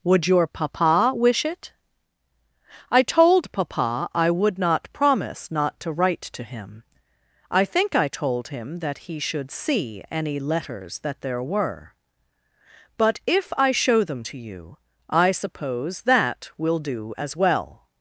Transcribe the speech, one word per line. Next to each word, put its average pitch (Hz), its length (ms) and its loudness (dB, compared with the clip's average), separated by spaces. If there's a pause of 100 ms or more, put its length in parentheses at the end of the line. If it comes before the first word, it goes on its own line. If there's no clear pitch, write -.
"Would 175 240 4
your 175 200 4
papa 170 680 2
wish 240 300 2
it?" - 280 -6 (1160)
"I 254 140 6
told 330 480 6
papa 139 640 -2
I 165 160 4
would 185 260 0
not 175 360 0
promise 247 580 0
not 151 300 -2
to 165 100 -6
write 175 300 0
to - 220 -12
him. 110 400 -12 (680)
I 190 140 2
think 392 300 -2
I 175 120 2
told 123 400 -4
him 139 320 -8
that 151 300 -6
he 160 100 -8
should 143 320 -6
see 131 580 -4
any 151 300 -4
letters 139 600 -4
that 143 220 -6
there 123 220 -4
were. 135 500 -4 (1040)
But 220 300 2
if 359 300 0
I 269 140 2
show 226 320 2
them 143 200 -6
to - 140 -12
you, 98 400 -12 (320)
I 175 220 4
suppose 160 720 -6
that 220 540 0
will 160 220 0
do 113 380 -6
as 143 200 -6
well." 131 500 0 (140)